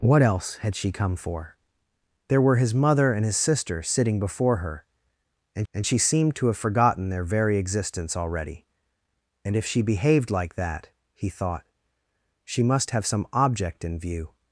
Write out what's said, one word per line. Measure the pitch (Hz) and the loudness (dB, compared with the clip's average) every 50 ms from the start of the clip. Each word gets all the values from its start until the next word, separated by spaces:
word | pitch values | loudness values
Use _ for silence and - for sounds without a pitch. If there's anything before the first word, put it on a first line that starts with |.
What | - 113 143 151 135 | 4 6 6 6 6
else | 113 95 92 - - - | 6 4 2 -2 -8 -10
had | - - 107 95 | -4 -4 -4 -4
she | - - 98 | -2 -4 -4
come | 90 - 101 92 90 | -2 0 -2 -2 -2
for? | 87 - 90 85 80 80 82 _ _ _ _ _ _ _ _ _ _ _ _ _ _ _ | -4 -4 -6 -6 -6 -8 -12 _ _ _ _ _ _ _ _ _ _ _ _ _ _ _
There | _ 135 135 | _ 2 4
were | 131 135 131 | 4 4 4
his | 120 127 117 113 | 4 2 2 2
mother | 131 139 151 151 139 139 131 | 2 4 4 4 4 4 2
and | 113 104 110 | 2 2 0
his | 107 98 | 0 0
sister | - - 156 156 - - - 90 82 | 0 0 0 0 0 -2 -4 -6 -6
sitting | 82 - - - 123 113 107 | -4 -4 0 0 2 2 2
before | 101 101 92 - - 127 127 120 | 0 -2 -4 -2 0 0 0 0
her, | 85 87 82 76 73 _ _ _ _ _ _ _ _ _ _ _ _ _ _ _ | 0 -2 -6 -8 -10 _ _ _ _ _ _ _ _ _ _ _ _ _ _ _
and | 101 107 - | -6 -6 -6
and | - 107 101 | -4 -6 -4
she | - 131 113 | -2 0 0
seemed | - - 156 160 160 156 143 | 0 2 2 2 2 0 0
to | - 131 | 0 0
have | 120 104 | -2 0
forgotten | - - 113 101 117 117 120 - - 95 95 | 0 -4 -2 2 4 4 4 2 0 -4 -4
their | 92 90 90 | -4 -4 -2
very | 85 107 107 110 107 104 | -2 0 0 2 2 0
existence | 101 95 92 98 107 92 - - 92 85 80 - | 0 -2 -2 -2 -4 -4 -4 -6 -8 -8 -6 -4
already; | 90 85 82 85 82 80 78 73 78 _ _ _ _ _ _ _ _ _ _ _ _ _ _ _ _ _ | -4 -4 -4 -4 -6 -6 -8 -10 -16 _ _ _ _ _ _ _ _ _ _ _ _ _ _ _ _ _
and | 101 101 | -2 -2
if | 110 104 | -2 -2
she | - - 123 110 | -2 -2 0 0
behaved | 107 110 90 92 151 156 151 123 - | 0 0 2 4 4 4 4 2 0
like | 104 92 87 85 - | -2 -2 -2 -4 -6
that, | - 90 85 78 78 - _ _ _ _ _ _ | -6 -4 -4 -4 -8 -10 _ _ _ _ _ _
he | _ - 98 | _ -6 -6
thought, | - - 98 90 87 82 _ _ _ _ _ _ _ _ _ _ _ _ _ _ _ _ _ | -4 -4 -4 -4 -4 -6 _ _ _ _ _ _ _ _ _ _ _ _ _ _ _ _ _
she | - - - 117 | -6 0 0 2
must | 120 135 135 - - | 2 2 0 0 -2
have | - 113 101 | -2 -2 -2
some | - - 104 92 - | -2 -2 -2 -4 -2
object | - 120 139 135 120 98 95 85 - _ - | 0 0 2 2 0 -2 -4 -6 -6 _ -8
in | 82 85 82 | -6 -6 -6
view. | 87 87 85 82 80 - _ _ _ _ | -6 -6 -6 -6 -8 -10 _ _ _ _